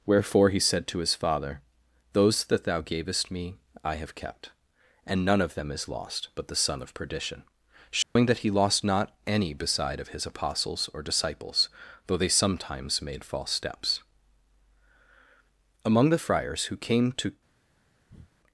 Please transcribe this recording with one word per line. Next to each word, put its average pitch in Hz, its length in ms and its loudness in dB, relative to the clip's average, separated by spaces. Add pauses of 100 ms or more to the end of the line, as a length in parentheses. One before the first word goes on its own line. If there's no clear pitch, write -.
Wherefore 101 440 6
He 95 100 2
said - 280 0
to - 120 -4
His 82 140 0
Father, 71 480 -2 (520)
"Those 104 320 4
that - 180 0
thou 85 180 -2
gavest 82 500 -4
me 90 260 -6 (260)
I 78 120 -2
have 78 200 -10
kept, - 360 -12 (540)
and 95 180 0
none 98 180 4
of 85 140 0
them 73 160 -6
is - 160 -8
lost - 480 -8
but - 120 -8
the - 80 -12
son 69 260 -2
of - 140 -16
perdition," - 480 -8 (480)
showing - 360 2
that 120 120 2
He 110 120 0
lost 98 340 4
not 101 300 0 (120)
any 101 260 0
beside 71 460 -4
of - 100 -10
His - 160 -8
apostles, - 680 -4
or 76 100 -10
disciples, - 680 -2 (380)
though 92 100 0
they 87 120 2
sometimes 69 720 0
made 69 240 -10
false - 280 -6
steps. - 520 -4 (1800)
Among 117 260 6
the 165 100 4
friars 73 480 -2
who - 120 -8
came 120 360 0
to - 220 -4 (1200)